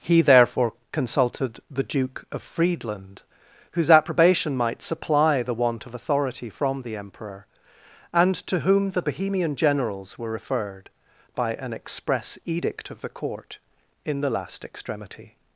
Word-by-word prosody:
He 165 -1 +5
therefore 125 -3 +7 0.2
consulted 130 -3 0
the 135 -2 -2
Duke 130 -2 -3
of - - -6
Friedland, 105 - -3 0.5
whose 165 -1 +2
approbation 160 -1 +6
might 120 -2 -1
supply 150 -4 +2
the 120 +1 -3
want 120 -1 -2
of 125 - -15
authority 130 -1 -2
from 135 +3 -2
the 115 -3 -7
Emperor, 100 0 -12 0.6
and 180 +2 +4
to 185 - 0
whom 195 +1 +3
the 180 -1 -1
Bohemian 190 -5 -1
generals 120 - 0
were 115 -1 -6
referred 110 -3 -5 0.5
by - - -1
an - - -8
express - - -3
edict 170 0 -3
of - - -13
the - - -6
court - - -8 0.4
in 145 -2 -3
the 140 -2 0
last - - -5
extremity. - - -10
135 Hz, 145 wpm, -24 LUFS, 115-165 Hz, 0.6 s, therefore